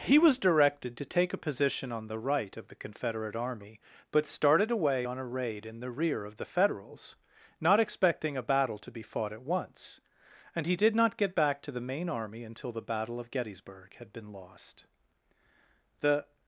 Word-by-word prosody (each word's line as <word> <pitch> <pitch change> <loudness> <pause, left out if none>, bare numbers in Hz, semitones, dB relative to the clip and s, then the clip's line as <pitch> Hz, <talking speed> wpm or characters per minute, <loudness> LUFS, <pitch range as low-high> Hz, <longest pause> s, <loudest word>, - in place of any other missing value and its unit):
He 280 - +8
was 305 -5 +8
directed 145 - +4
to 145 - -5
take 175 +5 +2
a - - -6
position 140 -3 0
on 110 -1 -6
the 110 0 -5
right 125 -3 -1
of - - -11
the - - -15
Confederate 110 0 -5
army, 110 -3 -6 0.3
but 150 0 +4
started 155 +11 +4
away 140 - +2
on 125 +1 -4
a 130 - -5
raid 120 -4 -4
in 115 +1 -11
the 125 0 -6
rear 145 -4 -1
of 105 +1 -11
the - - -6
Federals, 195 +3 -1 0.4
not 210 - +6
expecting 170 -8 +2
a 130 - -2
battle 135 -5 +1
to - - -11
be 115 -2 -9
fought 105 0 -4
at 110 +3 -11
once, 175 +7 -3 0.5
and 165 -2 -2
he 180 0 +2
did 215 +3 +5
not 230 -1 +4
get 195 -3 0
back 145 -3 +2
to 145 - -6
the 125 - -4
main 135 +8 -4
army 115 -4 -5
until 115 +3 -7
the 115 -1 -6
battle 115 +1 -4
of 120 0 -10
Gettysburg 95 -6 -7
had 105 - -15
been 105 -2 -11
lost. 95 -2 -11 1.1
The 145 0 +2
125 Hz, 195 wpm, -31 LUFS, 110-155 Hz, 1.1 s, He